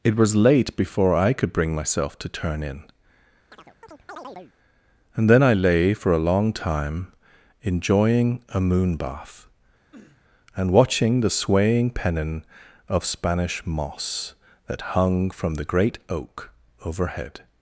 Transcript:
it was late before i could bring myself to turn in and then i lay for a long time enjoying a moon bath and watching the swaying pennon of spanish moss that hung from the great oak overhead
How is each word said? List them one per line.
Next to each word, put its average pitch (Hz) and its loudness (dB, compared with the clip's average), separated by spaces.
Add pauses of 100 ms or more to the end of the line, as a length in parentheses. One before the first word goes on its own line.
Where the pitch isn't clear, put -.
it 110 2
was 110 2
late 117 4
before 95 0
i 95 2
could - -4
bring 80 0
myself 76 -4
to 80 -10
turn 76 -6
in 71 -10 (2250)
and 113 2
then 123 8
i 131 4
lay 92 4
for 98 0
a 82 4
long 98 0
time 80 -6 (500)
enjoying 110 0 (120)
a 98 0
moon 90 2
bath 69 -12 (1120)
and 92 -2
watching 120 4
the 110 0
swaying 110 2
pennon 80 -4 (440)
of 92 -2
spanish 87 -4
moss - -8 (320)
that - -8
hung 92 0
from 85 -6
the 76 -6
great 92 0 (100)
oak - -10 (340)
overhead 82 -8 (200)